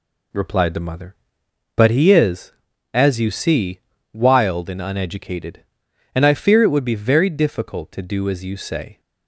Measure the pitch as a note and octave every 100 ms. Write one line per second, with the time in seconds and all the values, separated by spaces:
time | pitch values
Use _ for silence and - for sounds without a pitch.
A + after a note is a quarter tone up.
0 | _ _ _ G2+ F#2+ G2 F2 E2 E2+ E2+
1 | F2+ _ _ _ _ _ _ - A2+ A#2+
2 | E3 G3 G#2 F2 - _ _ _ _ A#2+
3 | C#3+ A#2 A2 - E3 D3+ F#2 F#2 _ _
4 | _ A2 B2 C3 G#2 F2 F2 F#2 F#2 G2
5 | F#2 F#2+ - F2+ E2 - _ _ _ _
6 | _ C3 C#3+ D3 - A3 G#3+ C#3+ B2 G#2+
7 | G#2 D3 F#3+ D3 D3+ - A2 F2+ D#2+ -
8 | F2+ G2 G2 F2+ F#2 G2 - D#2+ E2 -
9 | _ _